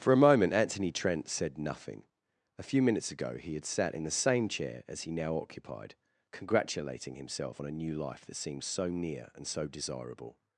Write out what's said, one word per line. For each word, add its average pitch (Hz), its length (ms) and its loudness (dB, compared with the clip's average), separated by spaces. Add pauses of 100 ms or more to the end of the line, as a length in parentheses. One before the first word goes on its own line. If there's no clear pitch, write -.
For 127 100 6
a 127 60 10
moment 131 340 8
Anthony 98 400 2
Trent 82 380 0
said 73 300 -4
nothing. 69 460 -6 (520)
A - 60 -12
few 135 180 2
minutes 113 300 4
ago 62 260 -6
he 78 160 -8
had 78 120 -6
sat - 280 0
in 80 100 -4
the 78 60 -2
same 120 400 2
chair 62 380 -6
as - 160 -10
he 80 80 -8
now 80 260 -2
occupied - 560 -10 (380)
congratulating 73 880 -2
himself 69 440 -8
on 71 80 -6
a 73 60 -4
new 80 240 -2
life 69 300 -6
that - 100 -12
seemed 69 260 -6
so - 260 -2
near 82 460 -4
and 71 100 -14
so 78 220 -4
desirable. 62 720 -8 (180)